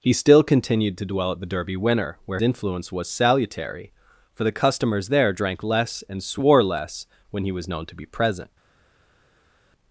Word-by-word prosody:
He 125 - +3
still 145 +4 +8
continued 115 -9 +1
to 100 - -7
dwell 95 -1 -3
at 90 - -8
The 95 -2 -10
Derby 95 0 -4
Winner, 115 +1 -1
where 95 +1 -5
influence 105 -8 -2
was 90 -1 -6
salutary, 120 +5 -1 0.4
for - - -8
the 110 0 +1
customers 115 -6 0
there 140 -7 +4
drank 95 0 -4
less 110 +2 -2
and 95 -1 -8
swore 140 +5 +5
less 95 -3 -5 0.2
when 100 -2 -5
he 95 - -3
was 90 -2 -8
known 80 -3 -7
to - - -17
be - - -13
present. 110 -6 -3
100 Hz, 175 wpm, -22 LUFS, 95-120 Hz, 0.4 s, still